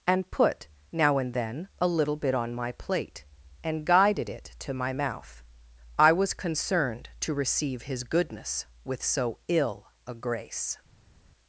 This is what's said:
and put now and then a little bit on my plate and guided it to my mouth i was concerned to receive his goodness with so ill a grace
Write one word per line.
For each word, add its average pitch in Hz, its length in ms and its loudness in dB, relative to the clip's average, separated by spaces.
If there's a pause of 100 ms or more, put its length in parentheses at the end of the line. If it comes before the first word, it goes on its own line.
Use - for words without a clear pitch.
and 185 240 2
put - 360 2 (240)
now 147 280 2
and 127 140 -2
then 123 360 -4 (100)
a 180 80 2
little 151 300 2
bit 139 180 0
on 120 200 -2
my 120 160 -4
plate - 540 -6 (380)
and 156 240 -4
guided 175 420 4
it - 300 -12
to - 140 -6
my 127 200 -2
mouth 131 500 -6 (540)
i 156 160 8
was 190 200 2
concerned 151 760 -2 (120)
to 151 140 -2
receive 135 480 -2
his 127 220 -6
goodness - 640 -2 (180)
with 131 180 -6
so 120 360 -2 (100)
ill 131 400 0 (180)
a 123 80 -8
grace 117 640 -6 (680)